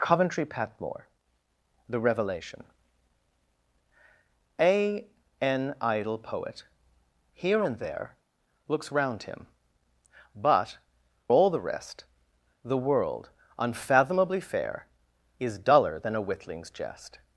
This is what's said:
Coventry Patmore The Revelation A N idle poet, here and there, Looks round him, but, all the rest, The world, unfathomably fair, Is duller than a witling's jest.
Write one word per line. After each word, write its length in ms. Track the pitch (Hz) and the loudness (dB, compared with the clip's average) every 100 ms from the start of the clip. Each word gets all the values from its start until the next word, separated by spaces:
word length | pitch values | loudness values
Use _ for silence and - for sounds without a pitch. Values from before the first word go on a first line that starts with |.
Coventry 440 | - 170 180 - | 4 4 4 -2
Patmore 600 | 147 127 107 _ 82 - - _ _ _ _ _ _ _ - | -6 -6 -8 _ -10 -10 -16 _ _ _ _ _ _ _ -6
The 120 | 120 | 0
Revelation 640 | 120 113 101 90 - - - _ _ _ _ _ _ _ _ _ _ _ _ _ - _ _ _ _ - | 2 2 -2 -4 -10 -18 -20 _ _ _ _ _ _ _ _ _ _ _ _ _ -20 _ _ _ _ 2
A 460 | 170 202 208 208 - _ _ _ | 4 4 0 -2 -10 _ _ _
N 360 | 135 135 135 - | -2 0 -4 -2
idle 380 | 117 107 107 110 | 0 0 -2 -6
poet, 460 | - 101 - - - _ _ _ _ _ _ | -6 -8 -8 -12 -20 _ _ _ _ _ _
here 280 | _ 180 214 | _ -2 0
and 160 | 185 117 | 0 -4
there, 380 | 85 - - _ _ _ _ _ - | -8 -8 -10 _ _ _ _ _ -4
Looks 240 | 147 - | -4 0
round 320 | 143 135 104 | -2 0 -4
him, 240 | - - 117 _ _ _ _ _ _ - - | -10 -14 -18 _ _ _ _ _ _ -20 -20
but, 420 | 101 135 110 107 - _ _ _ _ - | -2 2 2 0 -12 _ _ _ _ 4
all 220 | 127 190 | 6 6
the 80 | 156 | 2
rest, 460 | 85 - - - _ _ _ _ _ _ | -4 -6 -8 -20 _ _ _ _ _ _
The 140 | 120 131 | -4 -2
world, 520 | 131 135 85 58 - _ _ - | 2 2 0 -4 -12 _ _ -4
unfathomably 840 | 120 113 - 131 135 185 185 185 | -4 -4 4 6 6 2 2 -2
fair, 480 | - 95 58 - - _ _ _ _ _ | -4 -4 -4 -8 -14 _ _ _ _ _
Is 220 | 123 101 | -6 -2
duller 400 | 90 143 92 78 | 6 6 6 -2
than 160 | 113 110 | -4 -4
a 60 | |
witling's 500 | 98 92 - 82 85 | -2 -6 -6 -12 -12
jest. 480 | - 71 - - - _ | -10 -10 -10 -20 -20 _